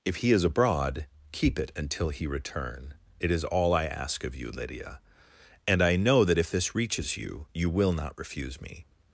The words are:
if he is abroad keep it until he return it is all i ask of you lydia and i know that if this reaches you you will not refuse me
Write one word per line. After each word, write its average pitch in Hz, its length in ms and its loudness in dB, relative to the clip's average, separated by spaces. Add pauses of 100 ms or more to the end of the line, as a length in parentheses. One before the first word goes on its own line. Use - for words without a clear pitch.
if 92 140 -2
he 117 140 2
is 98 120 6
abroad 76 640 2 (260)
keep - 280 0
it - 160 -6
until 76 340 -2
he 73 160 -4
return 67 720 -6 (240)
it 85 100 0
is 82 140 2
all 87 300 2
i 80 120 2
ask - 380 -6
of 64 120 -8
you 62 160 -8
lydia - 480 -10 (680)
and 92 140 4
i 87 140 6
know 113 300 6
that 85 140 4
if 82 100 2
this - 240 -2
reaches - 440 -4
you - 360 -10
you 85 160 0
will 95 220 2
not 76 260 -4
refuse - 440 -10
me - 240 -16 (280)